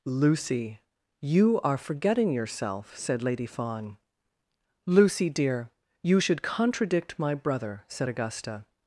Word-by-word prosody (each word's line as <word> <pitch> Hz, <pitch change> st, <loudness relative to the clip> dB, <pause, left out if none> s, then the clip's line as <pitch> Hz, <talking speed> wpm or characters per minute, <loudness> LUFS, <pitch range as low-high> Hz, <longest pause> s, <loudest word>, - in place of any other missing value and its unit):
"Lucy, 130 Hz, -5 st, 0 dB, 0.4 s
you 190 Hz, +10 st, +4 dB
are 140 Hz, -, +1 dB
forgetting 200 Hz, -, +1 dB
yourself," 105 Hz, -4 st, -5 dB
said 120 Hz, -, -2 dB
Lady 125 Hz, -1 st, -2 dB
Fawn. 110 Hz, -3 st, -8 dB, 0.9 s
"Lucy, 190 Hz, -1 st, +6 dB
dear, 130 Hz, -6 st, -1 dB, 0.3 s
you 185 Hz, +2 st, +5 dB
should 175 Hz, -4 st, +2 dB
contradict 225 Hz, -9 st, -1 dB
my 145 Hz, -2 st, 0 dB
brother," 125 Hz, -8 st, -4 dB
said 135 Hz, -, -4 dB
Augusta. 110 Hz, -3 st, -6 dB
140 Hz, 115 wpm, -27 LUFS, 115-175 Hz, 0.9 s, Lucy